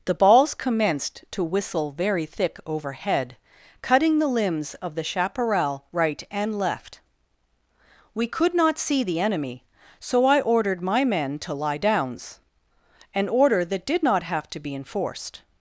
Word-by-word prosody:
The 180 - 0
balls 230 - +7
commenced 215 - -1
to 185 - -3
whistle 165 -4 -2
very 175 +2 -1
thick 180 +2 -3
overhead, 140 - -3 0.4
cutting 305 +5 +4
the 310 - +2
limbs 190 - -1
of 175 -4 -9
the 160 - -3
chaparral 180 - -1
right 165 -4 0
and 205 +1 -3
left. 185 -3 -4 1.1
We 230 +2 -1
could 340 +8 0
not 320 -2 +3
see 275 -3 +1
the 170 -7 -3
enemy, 145 - -2 0.3
so 250 0 +2
I 280 +1 +6
ordered 225 -7 +1
my 220 +9 +1
men 150 - -1
to 150 -1 -6
lie 145 0 -2
downs, 175 - -1 0.7
an 195 0 0
order 245 -8 +4
that 185 +1 -5
did 335 +4 0
not 190 - +3
have 160 -3 -4
to 165 - -7
be 145 -2 -8
enforced. 135 0 -6
190 Hz, 155 wpm, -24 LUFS, 155-235 Hz, 1.1 s, balls